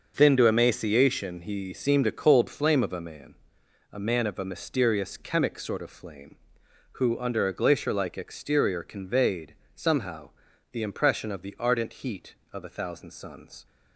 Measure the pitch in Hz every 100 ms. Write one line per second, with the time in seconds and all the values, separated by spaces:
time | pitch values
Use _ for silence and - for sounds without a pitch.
0 | _ - 147 131 117 110 123 113 110 113
1 | 135 - 95 87 87 101 95 90 - 143
2 | 110 - 156 135 101 - 151 147 98 90
3 | 82 76 - - - _ _ _ _ 104
4 | 104 120 110 95 95 90 - 131 123 104
5 | 95 - - 165 131 - - 98 85 -
6 | 87 71 71 - _ _ _ _ _ -
7 | 127 - 120 113 98 92 120 147 131 101
8 | 92 - 87 - - 147 113 90 - 104
9 | 92 123 123 90 78 - _ - 165 147
10 | 95 80 76 _ _ _ _ 120 104 -
11 | 143 - 110 98 95 - 120 120 110 -
12 | 135 104 - _ _ 98 87 - 90 82
13 | 85 - 87 71 - - - _ _